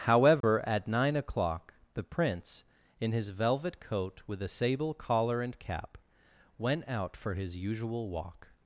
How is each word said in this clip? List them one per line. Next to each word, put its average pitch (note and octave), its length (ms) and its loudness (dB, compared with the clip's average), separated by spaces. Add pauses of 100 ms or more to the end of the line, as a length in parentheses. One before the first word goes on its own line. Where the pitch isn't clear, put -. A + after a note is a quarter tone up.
However, A#2+ 600 6
at G#2+ 200 0
nine B2+ 280 2
o'clock F2 600 -2 (180)
the A2+ 80 -6
prince, G2+ 640 -4 (360)
in A2+ 120 0
his A2 180 -2
velvet B2 500 0
coat F#2+ 460 -4
with G2 160 -8
a G2 60 -4
sable C3+ 480 -2
collar A#2+ 480 0
and B2 160 -8
cap, - 360 -8 (640)
went C3 320 -2
out G#2 260 -4
for G2 200 -4
his F2+ 200 -6
usual A2+ 540 -4
walk. E2+ 420 -8 (140)